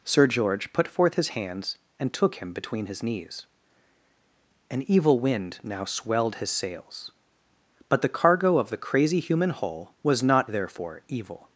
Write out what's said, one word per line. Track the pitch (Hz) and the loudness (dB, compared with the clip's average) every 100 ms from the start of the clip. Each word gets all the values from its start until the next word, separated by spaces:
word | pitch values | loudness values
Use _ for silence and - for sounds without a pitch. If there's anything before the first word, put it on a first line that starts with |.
Sir | - - 139 | 2 4 4
George | 120 104 98 - | 4 0 -2 -4
put | - 170 | -4 -4
forth | - 175 | 2 2
his | - 156 | 2 -4
hands | 117 95 92 - - _ _ | -6 -8 -8 -8 -12 _ _
and | 131 | -6
took | - 190 | 0 0
him | - 90 | 0 -10
between | 90 - 113 98 | -10 -8 -6 -6
his | 95 | -6
knees. | 113 110 82 - - _ _ _ _ _ _ _ _ _ _ _ _ | -4 -4 -8 -16 -18 _ _ _ _ _ _ _ _ _ _ _ _
An | 127 143 | -6 2
evil | 190 151 127 | 4 6 4
wind | 135 117 90 - | 2 0 -4 -10
now | 113 98 | -10 -6
swelled | 95 - 107 113 113 | -6 -6 0 0 0
his | 107 104 | -2 -6
sails, | - 95 87 - - - _ _ _ _ _ _ _ _ | -4 -6 -8 -14 -18 -18 _ _ _ _ _ _ _ _
but | 131 | 0
the | 139 | 2
cargo | - 165 180 185 165 | 4 4 4 4 2
of | 107 | 0
the | 110 | -6
crazy | - 135 151 175 | 0 2 2 0
human | - 165 180 | 0 0 0
hull | - 90 80 90 _ | -2 -6 -6 -14 _
was | 147 127 | 0 2
not | 131 131 120 | 4 4 2
therefore | 107 90 - 85 80 _ | -4 -4 -8 -10 -10 _
evil. | 127 95 - _ | -10 -8 -14 _